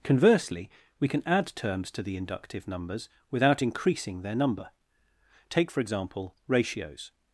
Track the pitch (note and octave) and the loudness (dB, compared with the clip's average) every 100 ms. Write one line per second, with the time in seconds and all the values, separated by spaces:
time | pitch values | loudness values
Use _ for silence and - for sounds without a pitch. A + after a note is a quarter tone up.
0 | - C3+ G3 A3+ - F2 G2 - _ _ | 4 6 8 6 2 -8 -10 -20 _ _
1 | C#3+ - - F#3 - - A2 F#2+ F#2+ - | -2 0 0 0 0 -4 -2 -2 -4 -8
2 | G2 F#2+ F#2 F#2 - G2+ - F#2 F2 G#2+ | -6 -6 -6 -8 -8 -12 -8 -8 -6 -8
3 | - _ _ B2+ C3+ C#3+ A#2+ - F#3 - | -10 _ _ 2 4 4 0 2 0 0
4 | - F2+ G2 A2+ C#3 G2 F#2+ _ _ _ | -6 -8 -4 0 0 0 -8 _ _ _
5 | _ _ _ _ _ - E3+ - A2 G#2 | _ _ _ _ _ -2 0 -2 -2 -4
6 | F#2+ G2+ F#2+ _ - B2+ A#2+ A2 D#2 C#2 | -4 -8 -10 _ 0 2 2 -4 -10 -12
7 | - _ _ | -18 _ _